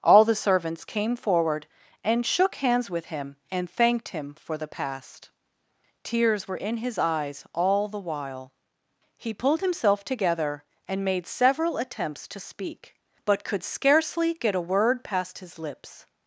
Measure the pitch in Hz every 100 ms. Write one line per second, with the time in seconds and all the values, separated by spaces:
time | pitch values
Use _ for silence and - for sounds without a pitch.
0 | - 202 220 214 208 185 165 165 - 220
1 | 214 240 - 175 160 151 - _ _ _
2 | 202 233 240 - 381 - 262 240 233 170
3 | - 156 139 139 _ 185 180 - 233 240
4 | - 170 143 147 - 156 151 - 143 135
5 | - - - _ _ _ _ _ _ _
6 | - 233 233 208 196 190 208 226 240 208
7 | 165 160 147 143 - - 185 202 208 202
8 | 180 147 139 131 131 _ _ _ _ _
9 | _ _ 233 214 262 311 370 339 214 202
10 | - 254 185 165 151 147 _ _ - 196
11 | 190 185 170 - 254 277 339 285 160 -
12 | 160 143 - 196 - - 185 - - _
13 | _ _ - 202 - 190 - - 269 302
14 | - - 330 330 220 185 170 190 226 254
15 | - 190 180 - 175 - 156 127 - -
16 | - _